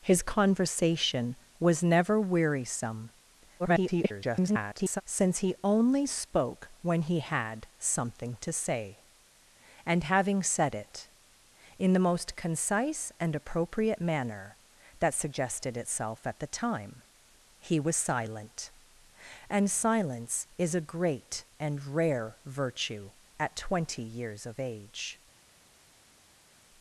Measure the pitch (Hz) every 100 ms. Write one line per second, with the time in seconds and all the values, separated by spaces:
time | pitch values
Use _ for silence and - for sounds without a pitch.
0 | - 180 - - 196 190 180 - 165 165
1 | - 131 120 127 - - 170 160 175 170
2 | 175 214 196 175 156 139 120 - 117 110
3 | 113 - - - - - 175 170 185 175
4 | - 101 120 117 180 208 208 - 190 202
5 | - - 185 180 190 - 202 214 240 277
6 | 277 - - 175 123 - - - 175 170
7 | 156 170 - 147 110 110 - - - -
8 | 120 - 120 120 - - - 127 101 98
9 | - - _ _ - - - - - 175
10 | 147 190 196 196 175 - 147 104 104 -
11 | - - - - - - - - 185 185
12 | 180 175 - - 170 160 - 208 277 311
13 | - - 165 151 - 175 170 - 220 208
14 | 170 156 120 104 98 - - - - -
15 | 165 - 151 143 127 - 135 117 - -
16 | 110 110 127 - 151 - 240 185 101 131
17 | - - - - - - - 165 147 165
18 | - 127 113 110 110 - - - - -
19 | - - - - - 208 202 - 226 226
20 | 170 120 117 - - - 175 175 151 165
21 | 175 127 - - - - 151 143 139 147
22 | 165 127 110 - 139 135 131 - - 107
23 | 98 - - - 151 - - 185 160 -
24 | 113 117 117 104 120 110 131 107 101 -
25 | - - - - - - - - - -
26 | - - - - _ - _ -